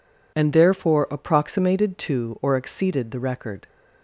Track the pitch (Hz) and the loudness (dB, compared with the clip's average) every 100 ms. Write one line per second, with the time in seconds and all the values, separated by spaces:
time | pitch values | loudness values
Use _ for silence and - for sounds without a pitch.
0 | _ _ _ 156 151 160 175 190 170 151 | _ _ _ 0 2 6 4 4 0 0
1 | 147 147 - 151 - - 185 190 208 185 | 0 -6 0 0 0 -2 0 0 -2 -4
2 | - 131 117 - 139 131 - - 190 147 | -4 -2 -4 -4 -2 -2 -2 -4 -2 -2
3 | 113 123 127 123 117 98 - _ _ _ | -4 -6 -6 -6 -8 -12 -16 _ _ _